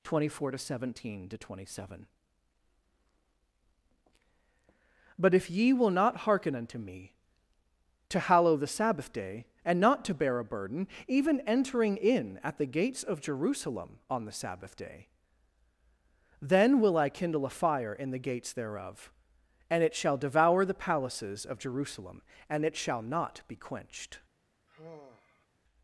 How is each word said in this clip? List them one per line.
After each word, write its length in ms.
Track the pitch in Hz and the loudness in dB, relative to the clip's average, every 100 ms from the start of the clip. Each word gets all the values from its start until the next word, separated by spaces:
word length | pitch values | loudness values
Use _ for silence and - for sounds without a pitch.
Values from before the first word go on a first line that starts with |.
Twenty 280 | - 160 151 | -2 -2 -2
four 200 | - 143 | -2 -6
to 60 | 131 | -6
seventeen 720 | - 127 127 113 117 104 95 | -8 -6 -6 -8 -10 -10 -12
to 80 | 107 | -14
twenty 380 | - 95 95 - | -14 -14 -12 -14
seven 320 | 92 90 92 _ _ _ _ _ _ _ _ _ _ _ _ _ _ _ _ _ _ _ _ _ _ _ _ _ _ _ _ _ _ - | -14 -16 -20 _ _ _ _ _ _ _ _ _ _ _ _ _ _ _ _ _ _ _ _ _ _ _ _ _ _ _ _ _ _ 2
But 160 | 185 | 4
if 160 | 180 185 | 4 2
ye 240 | 175 240 | 2 4
will 180 | 254 226 | 6 4
not 260 | 180 220 - | 4 2 2
hearken 380 | 220 202 160 | 2 2 2
unto 240 | 131 117 120 | -4 -8 -10
me 340 | 101 92 92 _ _ _ _ _ _ _ _ _ _ | -10 -12 -16 _ _ _ _ _ _ _ _ _ _
to 100 | 190 | -4
hallow 380 | - 175 170 151 | 6 6 8 4
the 100 | 139 | 0
sabbath 460 | - 220 175 - | 0 0 0 -6
day, 320 | 120 95 107 - _ | -8 -8 -10 -16 _
and 160 | 170 175 | 0 4
not 240 | 214 285 | 4 4
to 100 | - | -2
bear 240 | 147 143 123 | 0 0 0
a 60 | |
burden, 420 | 110 107 98 143 190 - - | -2 -6 -4 -6 -6 -10 0
even 320 | 262 285 269 | 0 2 0
entering 540 | - 240 262 247 214 | 2 0 2 2 2
in 440 | 196 196 247 107 95 | 2 2 2 0 -6
at 140 | 143 - | -8 -2
the 80 | |
gates 380 | 143 143 226 - | -2 0 0 -2
of 180 | - 160 | -6 -6
Jerusalem 760 | 156 135 185 285 160 107 85 - _ | -4 -2 -2 -2 -4 -6 -8 -14 _
on 160 | 131 | -6
the 80 | 110 | -6
sabbath 420 | - 110 90 95 | -10 -10 -10 -14
day; 320 | - 90 - - _ _ _ _ _ _ _ _ _ _ _ _ _ | -14 -14 -14 -20 _ _ _ _ _ _ _ _ _ _ _ _ _
then 400 | 139 185 226 277 | 2 6 6 6
will 160 | 214 165 | 6 4
I 120 | 143 | 2
kindle 360 | - 175 156 | 0 -2 0
a 40 | 135 | -2
fire 440 | - 170 143 113 | 0 0 2 -2
in 160 | 104 135 | -6 -6
the 100 | 131 | -6
gates 320 | 131 123 - | -4 -6 -6
thereof, 600 | - 110 104 92 - - _ _ _ _ _ _ | -8 -8 -8 -10 -14 -20 _ _ _ _ _ _
and 120 | 170 | 2
it 140 | 160 | 2
shall 220 | - 165 139 | 2 -2 0
devour 480 | 139 147 165 180 | 2 6 6 6
the 80 | 190 | 2
palaces 720 | 190 - 160 127 - 104 101 | -2 -2 -2 -2 -6 -10 -10
of 120 | - 123 | -10 -8
Jerusalem, 640 | 135 127 143 - 90 90 _ - - | -6 -4 -6 -8 -16 -18 _ -20 -8
and 160 | 151 | -2
it 100 | 160 | -2
shall 260 | - - 123 | -2 -4 -4
not 420 | 110 160 143 - - | -4 -4 -4 -8 -18
be 80 | |
quenched. 640 | 110 - 120 - - - - _ _ _ _ _ _ 160 156 135 113 _ _ _ _ _ _ | -18 -12 -12 -12 -18 -16 -18 _ _ _ _ _ _ -20 -20 -20 -20 _ _ _ _ _ _